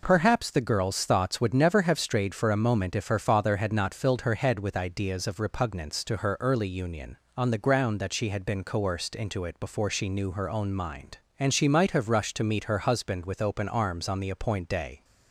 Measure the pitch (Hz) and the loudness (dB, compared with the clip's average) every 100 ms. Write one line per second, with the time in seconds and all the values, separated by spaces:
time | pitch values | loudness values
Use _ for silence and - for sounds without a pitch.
0 | - 180 196 240 - 151 117 104 92 - | 6 6 6 4 2 -2 2 0 2 -2
1 | - 107 92 - 113 127 165 208 175 156 | 2 2 2 0 2 4 6 6 4 0
2 | - 110 98 - 113 104 117 117 92 104 | 2 0 0 0 0 2 2 2 2 -2
3 | - 110 - 107 107 101 107 107 95 - | 0 0 4 4 4 0 0 0 -2 0
4 | 135 127 123 110 135 101 101 92 90 85 | 0 2 0 0 0 0 -2 -2 -4 -2
5 | 98 92 113 98 107 - 120 95 76 - | -2 -2 -4 -2 -4 0 -2 -2 -6 -8
6 | - 107 104 98 123 131 98 92 90 80 | -4 -2 -2 0 0 0 -2 -4 -6 -8
7 | 62 - _ - 123 113 135 135 123 104 | -12 -16 _ -2 0 2 2 4 2 -2
8 | 95 - 110 101 92 98 92 113 98 85 | -2 -2 -2 -2 -4 -4 -2 -2 -2 -2
9 | - - 107 101 87 - 107 - 101 - | -6 -6 -6 -4 -6 -8 -8 -4 -2 -2
10 | 101 98 98 90 90 110 101 95 85 69 | -2 -2 -2 -2 -4 -2 -2 -2 -4 -8
11 | - - _ _ 139 - 147 151 190 147 | -16 -20 _ _ 0 2 4 4 4 0
12 | 107 113 - - 110 107 - 104 - 120 | 2 0 0 -2 0 0 -2 0 2 0
13 | - 92 87 92 104 - 101 117 101 85 | -2 -6 -4 -2 -2 -2 -4 0 -2 -2
14 | - 98 95 92 - 101 85 90 69 65 | -4 -2 -4 -4 -2 -2 -2 -4 -4 -12
15 | _ _ _ | _ _ _